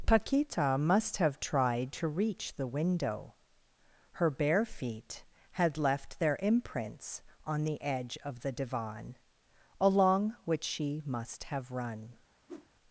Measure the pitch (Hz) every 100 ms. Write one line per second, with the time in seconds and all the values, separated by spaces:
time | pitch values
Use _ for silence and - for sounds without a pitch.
0 | - 226 - 277 294 - 143 135 156 202
1 | - - 165 135 - 147 127 120 127 -
2 | 160 156 220 - - - 131 135 175 175
3 | 131 104 113 _ _ _ _ _ _ _
4 | _ - 165 131 147 180 233 - 123 110
5 | - - - _ _ - 170 151 147 139
6 | - - 156 143 202 233 - 135 110 127
7 | - - - - - 151 151 151 143 131
8 | 123 - 143 123 139 123 127 123 110 110
9 | 113 131 _ _ _ _ _ - 196 196
10 | 190 190 214 233 - 160 - - 147 151
11 | 147 120 117 - - 143 123 127 120 110
12 | 113 120 _ _ _ - _ _ _